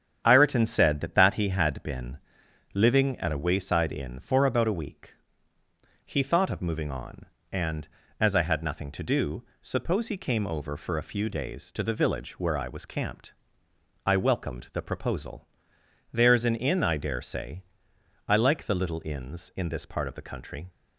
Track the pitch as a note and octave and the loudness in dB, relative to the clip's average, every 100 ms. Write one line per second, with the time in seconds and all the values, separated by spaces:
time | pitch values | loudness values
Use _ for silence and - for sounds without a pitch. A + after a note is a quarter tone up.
0 | _ _ A#2 C3 C#3+ A#2+ A2+ - E2 D#2 | _ _ 6 8 6 4 2 4 4 4
1 | E2 - F#2+ - G2+ F#2+ D#2 C#2 - B1+ | 0 4 4 4 -2 2 0 0 -6 -6
2 | B1 C2 _ _ _ _ _ G2 A2+ C3+ | -6 -10 _ _ _ _ _ 2 4 4
3 | C3+ - F2 D2 E2+ F#2+ - E2+ E2 - | 0 -2 -2 0 0 0 2 2 2 -2
4 | C2 B1+ - C3 C#3 A#2+ A2+ F2+ D#2 - | -6 -10 0 2 2 2 0 0 -6 -10
5 | - _ _ _ _ _ _ _ _ _ | -20 _ _ _ _ _ _ _ _ _
6 | - E3 - E3+ F#3+ F2+ F2 D#2+ D2+ C2+ | -4 -2 2 2 2 -2 -2 -2 -4 -6
7 | A1 - - _ _ F#2+ E2 D#2 - _ | -8 -14 -20 _ _ -4 -2 -4 -8 _
8 | _ _ G#2+ F#2 E2 D#2 D#2+ C#2 C#2+ - | _ _ 2 2 2 0 0 -6 -8 -6
9 | D#2+ C#3+ D#2 D#2 _ _ - C3 B2+ G3 | -2 0 0 -4 _ _ -4 -4 0 -2
10 | A3+ G3+ - A2+ G2 D#2+ C#2+ D2 - D#2+ | -2 -6 -2 0 0 -4 -4 -6 -4 -4
11 | - G2+ G#2+ D#2+ B1 A#1+ - - G2 A2+ | -2 -4 -2 -4 -6 -8 -8 -4 -4 0
12 | C#3+ B1+ - - E2+ D2 B1+ D2+ - D3+ | 0 0 -6 -4 -2 -2 -4 -8 -8 -6
13 | G2+ - - _ _ _ _ _ _ _ | -8 -10 -18 _ _ _ _ _ _ _
14 | - F#2+ A#2 B2 - B1 - F2 - - | 0 2 2 0 -2 -8 -6 -8 -6 -4
15 | B2 F2 D2+ - _ _ _ _ _ _ | -2 -2 -6 -12 _ _ _ _ _ _
16 | _ A#2 A#2+ A#2+ A#2 A#2 C3 F#3 G2 D#2 | _ 2 6 6 4 0 0 2 0 0
17 | D2 B1 - B1+ A1+ F2 - _ _ _ | -2 -4 -6 -8 -8 -12 -14 _ _ _
18 | _ _ - G#2+ B2 D#3 - F#2+ F2+ E2 | _ _ 0 2 4 0 -2 0 0 -2
19 | - C#2+ B1+ E2 - - E2+ D#2 - - | -4 -6 -6 -8 -8 -4 -4 -4 -4 -4
20 | C#2 C#2 - C2 - C#2+ F2+ _ _ | -4 -8 -10 -12 -10 -12 -12 _ _